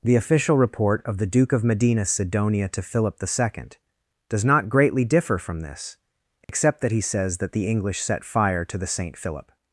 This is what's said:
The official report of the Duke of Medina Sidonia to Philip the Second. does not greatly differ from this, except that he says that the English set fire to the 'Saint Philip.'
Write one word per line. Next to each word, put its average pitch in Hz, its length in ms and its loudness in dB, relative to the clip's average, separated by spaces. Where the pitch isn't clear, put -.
The 123 120 4
official 151 420 2
report 110 460 2
of 104 140 -4
the 104 100 -2
Duke 127 240 2
of 117 140 0
Medina 113 400 2
Sidonia 101 640 0
to - 120 -6
Philip 110 360 -2
the 95 100 -6
Second. - 480 -4
does 107 160 0
not 135 240 4
greatly 131 340 4
differ 120 340 2
from 85 220 -6
this, - 380 -12
except - 380 0
that 113 140 0
he 110 80 2
says 95 380 -2
that 95 120 -4
the 101 160 -2
English 104 320 -2
set - 240 -4
fire 95 400 0
to 92 140 -8
the 92 100 -4
'Saint 87 300 -6
Philip.' 78 340 -10